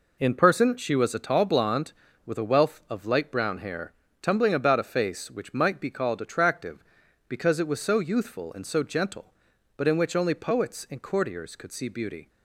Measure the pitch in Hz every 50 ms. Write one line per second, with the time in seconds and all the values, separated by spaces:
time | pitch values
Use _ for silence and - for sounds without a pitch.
0 | _ _ _ _ 135 127 123 - 175 180 170 - 233 254 247 247 - - 147 131
1 | 120 110 - 107 - - 131 160 208 196 165 131 110 107 110 139 156 - _ _
2 | _ _ _ _ _ - 113 113 110 104 127 139 156 156 - - _ _ 117 98
3 | 92 107 120 139 - - - - 110 104 92 87 92 98 87 85 85 - _ _
4 | _ _ _ _ - 175 196 220 233 214 175 139 120 143 135 120 107 - - 131
5 | 110 98 87 - - - 127 101 98 - - 127 156 196 185 143 - 131 - -
6 | 131 120 113 98 110 - - - 170 175 - - - 87 76 - _ _ _ _
7 | _ _ _ _ _ _ 127 123 - 170 160 156 170 151 147 - - - 208 226
8 | 175 143 208 247 - - - 95 85 82 - 98 95 - - 160 143 - - 156
9 | 185 196 - - - _ _ _ _ _ _ _ _ _ _ - 139 156 156 165
10 | 170 160 - 175 175 175 151 - - - 226 254 196 - - - - _ 143 123
11 | - - - 196 185 127 87 87 80 - - - - - - - 131 120 98 117
12 | 113 98 87 80 78 _ _ _